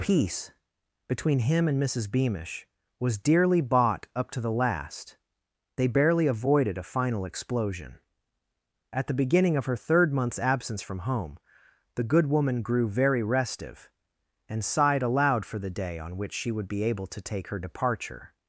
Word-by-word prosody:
Peace 160 - +1 0.6
between 130 +2 +1
him 160 +7 +2
and 140 -2 +1
Missus 125 -6 -1
Beamish 105 -8 -2 0.3
was 125 -4 0
dearly 175 - +5
bought 125 -6 +2
up 125 - -3
to 125 - -5
the 115 -1 -2
last; 115 - -3 0.6
they 130 0 +2
barely 155 +6 +4
avoided 130 -5 +2
a 90 - -7
final 125 -7 -2
explosion. 95 - -5 0.9
At 130 +1 -2
the 140 -1 -2
beginning 170 +3 +4
of 130 - -2
her 125 -2 -1
third 160 +5 +3
month's 125 -3 -1
absence 125 -6 -1
from 95 -2 -8
home 95 - -4 0.6
the 120 -2 -3
good 160 -1 +5
woman 140 -5 +1
grew 120 +1 +1
very 130 +3 +2
restive, 125 +2 -3 0.6
and 110 -1 -5
sighed 145 +2 +3
aloud 125 -2 +2
for 110 - -8
the 100 -1 -6
day 90 -3 -6
on 85 +3 -10
which 100 0 -6
she 120 - -3
would 105 -4 -5
be 105 0 -3
able 105 -4 -1
to 100 - -10
take 95 -1 -7
her 100 - -5
departure. 90 -1 -4
125 Hz, 165 wpm, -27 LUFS, 105-140 Hz, 0.9 s, dearly